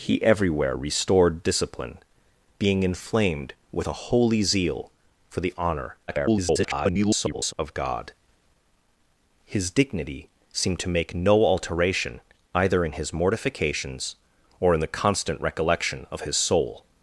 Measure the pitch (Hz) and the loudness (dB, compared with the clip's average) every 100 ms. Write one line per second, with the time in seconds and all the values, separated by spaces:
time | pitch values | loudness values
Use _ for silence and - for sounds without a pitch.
0 | - 107 110 104 95 73 67 65 73 - | 0 2 4 4 2 0 -2 -2 -4 -4
1 | - 95 87 80 92 - - - 62 - | 2 6 6 2 -2 -2 -4 -6 -12 -12
2 | _ _ _ _ _ _ 101 95 92 87 | _ _ _ _ _ _ 2 2 0 -2
3 | - 113 101 73 67 - _ 87 82 - | -2 2 2 0 -8 -16 _ -4 -4 -6
4 | - 123 117 113 95 98 85 60 - _ | 0 2 4 2 2 2 0 -2 -8 _
5 | _ _ _ - 87 - 85 76 60 - | _ _ _ -4 -4 -2 -2 -2 -6 -12
6 | - - 71 107 85 78 - 71 95 87 | -6 -2 2 2 2 2 2 0 0 2
7 | 104 - - 73 - - 76 - 65 60 | 2 0 -2 -4 -6 -4 -6 -4 -4 -4
8 | - _ _ _ _ _ _ _ _ _ | -8 _ _ _ _ _ _ _ _ _
9 | _ _ _ _ _ 104 90 - 135 87 | _ _ _ _ _ -4 0 0 0 -2
10 | 71 67 - _ _ - - 87 92 85 | -6 -10 -16 _ _ -4 -2 -2 0 -2
11 | 82 87 92 104 104 92 - 85 90 90 | -2 0 4 6 6 2 0 0 2 0
12 | - 58 _ _ _ 90 95 90 82 76 | -4 -10 _ _ _ 0 2 2 0 -4
13 | 73 80 90 110 139 - 78 71 67 65 | -6 0 0 0 -4 -2 -4 -2 -8 -10
14 | - - _ _ _ _ 92 82 78 - | -10 -12 _ _ _ _ 2 2 0 0
15 | 104 98 - 78 78 - 80 85 - 80 | 0 0 -2 -4 -4 -2 0 0 -2 -6
16 | 71 80 - - - 90 62 - _ _ | -10 -10 -4 -2 2 2 0 -8 _ _